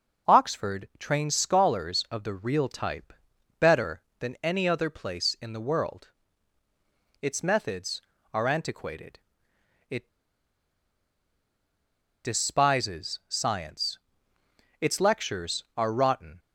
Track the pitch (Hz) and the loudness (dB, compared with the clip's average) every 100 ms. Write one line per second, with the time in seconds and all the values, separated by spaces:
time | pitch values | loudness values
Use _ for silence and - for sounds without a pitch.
0 | _ _ - 220 262 - 101 98 - _ | _ _ 8 8 6 -6 -6 -6 -10 _
1 | - 147 151 - - 185 190 107 80 92 | -2 -2 0 -2 2 4 4 2 -2 -4
2 | - 117 101 98 110 151 131 - 101 76 | -4 -6 -6 -6 -2 0 0 -4 -6 -6
3 | - - _ _ _ _ 160 151 95 80 | -12 -20 _ _ _ _ 4 4 2 -6
4 | _ _ 123 - 165 190 180 165 160 - | _ _ -10 -4 -4 0 0 0 -2 -4
5 | 101 87 - - 113 110 117 156 104 - | -8 -2 -2 -4 -8 -6 -2 0 -2 -6
6 | - _ _ _ _ _ _ _ _ _ | -20 _ _ _ _ _ _ _ _ _
7 | _ _ 143 - 170 208 - 95 - - | _ _ -6 -4 0 0 -2 -8 -8 -10
8 | _ _ _ 110 120 156 156 - 92 80 | _ _ _ -2 0 0 -4 -8 -10 -10
9 | 87 - _ _ _ _ _ _ _ 127 | -14 -20 _ _ _ _ _ _ _ -10
10 | _ _ _ _ _ _ _ _ _ _ | _ _ _ _ _ _ _ _ _ _
11 | _ _ _ _ _ _ _ _ _ _ | _ _ _ _ _ _ _ _ _ _
12 | _ _ - 110 - - 143 135 113 82 | _ _ -4 -2 0 4 4 4 -2 -8
13 | - - _ - 127 98 78 - - - | -10 -12 _ -4 -2 -2 -6 -8 -8 -8
14 | _ _ _ _ _ _ _ _ 156 - | _ _ _ _ _ _ _ _ -4 2
15 | 196 220 - 98 85 - - - 110 113 | 2 2 -4 -6 -6 -8 -8 -2 -2 2
16 | 135 127 82 90 _ | 2 2 -6 -20 _